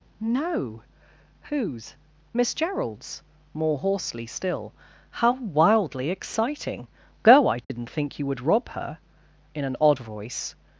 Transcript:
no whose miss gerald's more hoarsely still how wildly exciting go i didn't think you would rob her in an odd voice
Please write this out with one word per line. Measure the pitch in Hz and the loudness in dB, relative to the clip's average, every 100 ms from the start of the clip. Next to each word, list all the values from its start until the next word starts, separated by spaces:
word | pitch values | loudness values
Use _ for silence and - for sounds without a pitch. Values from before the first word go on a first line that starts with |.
| _ _ | _ _
no | 220 247 330 294 127 113 - _ _ _ _ _ - | -2 -2 0 -4 -4 -8 -18 _ _ _ _ _ -6
whose | 294 202 117 - - _ _ _ | -2 -2 -6 -12 -20 _ _ _
miss | 233 247 | -2 -2
gerald's | - 330 370 123 110 - - _ _ _ | 0 -2 -2 -4 -6 -14 -16 _ _ _
more | 151 160 147 | -2 0 2
hoarsely | 190 196 - 120 117 | 0 -2 -4 -8 -10
still | - 185 135 104 - - - _ | -6 -4 -4 -6 -14 -20 -20 _
how | - 233 | 0 0
wildly | 254 233 147 170 220 175 131 139 | 2 -2 4 6 4 2 -4 -4
exciting | 190 - - 240 294 - 101 123 _ - _ | -4 -4 -2 -2 -4 -6 -8 -12 _ -20 _
go | - 277 175 | 8 8 8
i | 120 | 0
didn't | - 117 117 | -4 -8 -6
think | - 147 - | -4 -4 -4
you | |
would | 143 127 | -4 -2
rob | 127 220 - | 0 0 0
her | - 98 156 _ _ _ _ _ | -8 -8 -10 _ _ _ _ _
in | 147 | -6
an | 139 127 | -4 2
odd | 151 139 | 4 4
voice | 113 107 110 - - - _ | -4 -10 -10 -10 -10 -14 _